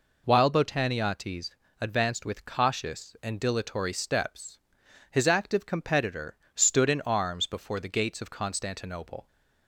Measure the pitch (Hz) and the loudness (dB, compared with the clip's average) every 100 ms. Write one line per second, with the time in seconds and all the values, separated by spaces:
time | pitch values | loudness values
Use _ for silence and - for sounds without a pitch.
0 | _ _ - 120 139 151 143 139 131 120 | _ _ 4 6 6 4 2 0 0 0
1 | 107 95 104 90 85 _ _ _ 113 113 | -2 -2 -8 -8 -10 _ _ _ -2 0
2 | 117 113 110 101 - - 127 - 82 80 | 0 -2 -6 -8 -6 2 2 2 -8 -8
3 | - - 113 107 123 117 - 107 92 92 | -14 -10 -8 -2 0 0 -2 -4 -4 -4
4 | - 120 - - - - _ _ _ - | -2 -2 -2 -10 -20 -20 _ _ _ -20
5 | _ 139 131 180 - 208 - 175 - 151 | _ 2 4 2 0 -4 -2 -6 0 0
6 | 110 87 76 _ _ - - 135 131 147 | 0 -6 -10 _ _ 2 4 6 4 2
7 | 120 110 92 87 - 95 - 101 92 113 | 0 0 0 -2 -4 -6 -6 -6 -2 -2
8 | 110 - 113 - 98 - 98 92 92 87 | -2 -4 -12 -6 -4 -4 -6 -8 -8 -10
9 | 82 - _ _ _ _ | -10 -14 _ _ _ _